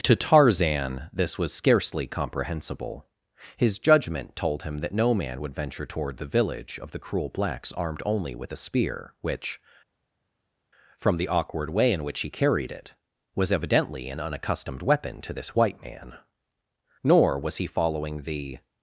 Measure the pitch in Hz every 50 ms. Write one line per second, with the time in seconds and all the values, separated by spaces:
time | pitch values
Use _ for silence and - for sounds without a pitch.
0 | - - 123 - - - 160 151 143 127 98 - 87 78 76 71 69 65 65 64
1 | 71 - - - 90 82 - - 87 80 - - - 131 123 101 - - - 80
2 | 69 65 - 78 73 65 - 69 69 73 85 78 - - 69 - 64 57 55 65
3 | - _ _ _ _ _ _ _ - - - - 127 113 101 - - 156 156 151
4 | - - 82 71 60 - _ - 98 80 76 73 - 76 73 73 80 - - 107
5 | 113 123 120 101 76 64 64 67 73 71 65 - 73 69 - - 76 - - 82
6 | 73 69 67 - 76 71 - 113 113 85 65 57 57 - - - - - - -
7 | - - - 92 76 69 - - 101 92 65 60 - - - - 85 82 80 -
8 | - 104 107 104 85 71 58 60 64 - 76 - - - - 127 104 69 55 -
9 | - - _ _ - 82 71 - - - - - _ _ _ _ _ _ _ _
10 | _ _ _ _ _ _ _ _ _ _ _ _ _ _ _ _ _ _ _ _
11 | - 107 90 82 87 71 87 85 80 - - 80 76 73 80 101 123 127 98 82
12 | 73 73 71 - - - - - 139 143 117 78 65 - 82 87 - - - _
13 | _ _ _ _ _ _ _ 95 95 85 95 82 80 73 113 143 160 - 73 67
14 | 64 65 67 78 76 80 73 69 - - 87 - - - 67 64 87 113 147 143
15 | - 67 - 53 - - - - 95 - - 113 113 107 - - - - - -
16 | - - - - _ _ _ _ _ _ _ _ _ _ _ _ _ _ _ _
17 | - 131 170 175 113 82 69 69 71 78 - - 92 85 - 92 82 82 78 78
18 | 76 76 76 76 69 80 78 73 71 69 64 64 _ _ _ _